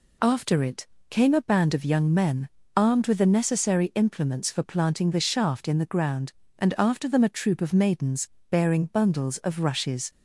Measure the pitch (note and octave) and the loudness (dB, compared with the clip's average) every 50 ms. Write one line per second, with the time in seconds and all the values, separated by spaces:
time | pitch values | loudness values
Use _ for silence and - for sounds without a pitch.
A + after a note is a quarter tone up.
0 | _ _ _ _ A3+ A#3 B3+ B3+ - - F#3+ D3+ C3+ B2+ B2+ - - _ - - | _ _ _ _ 0 0 0 0 -2 -2 0 0 0 -4 -6 -10 -16 _ -20 -20
1 | - _ - G#3+ B3 C4+ D4 D#4 - - G#3 F#3+ F3 D#3 D3+ C#3+ C#3+ C#3+ D3+ D#3 | -20 _ 0 2 2 4 2 2 0 2 2 2 2 2 0 -2 0 0 0 2
2 | D3+ D#3 D#3+ F#3 G3 D#3+ C3 C3 C#3 - _ - - _ _ G3+ G#3 A3+ A#3+ B3 | 2 2 2 2 0 0 -2 -4 -6 -8 _ -20 -20 _ _ 2 2 4 2 2
3 | A3+ A#3 A3 F#3 G3+ F#3+ G3 A3 A#3 - B3+ G#3 - G#3+ F#3+ F3 F3 - _ G#3 | 2 0 2 2 4 4 4 2 0 -2 -4 -2 0 0 2 0 0 0 _ 0
4 | G#3+ G#3+ - - D3+ C3+ B2+ B2+ - - - - D#3+ - - F3+ E3 D#3+ D#3 - | 0 0 0 -2 -4 -2 -2 -4 -6 -6 -4 -4 -6 -4 -2 0 0 0 0 0
5 | F3+ F3 E3 F3 - - - B3+ A3+ E3 C3 - - D#3+ D3+ D#3 D#3+ - - F3+ | 0 0 0 0 -2 -2 -2 0 0 0 -2 -4 -2 -2 -2 -2 -2 -2 -2 -2
6 | D#3+ D3 C3+ C3 C3+ C3+ _ - - - _ _ G3 F#3+ - - G3+ A3 B3 - | 0 0 -2 -4 -6 -8 _ -18 -20 -20 _ _ 0 0 2 2 0 0 0 -2
7 | - C4 C4 B3+ A#3 G#3 - - - G#3+ F3+ - F3 D#3 F3 F#3+ G3+ G3+ F3+ - | -4 0 2 2 2 2 0 -2 -2 -2 0 0 -2 0 2 2 2 2 0 0
8 | C#3 C3+ C3 C3 - - - - - _ - E3+ E3+ E3 E3 E3 E3 D#3+ - G#3+ | -2 -4 -2 -4 -6 -10 -14 -20 -8 _ 0 0 2 2 0 0 -2 -2 -2 0
9 | G#3+ G3+ D#3 D3 C3+ C3 C3 - - F3+ D#3+ E3+ E3 D3+ C3 - - C#3 B2+ B2+ | 0 0 0 0 -4 -4 -6 -6 -6 -6 -4 -2 -4 -2 -2 -4 -6 -6 -6 -6
10 | - - _ _ | -8 -10 _ _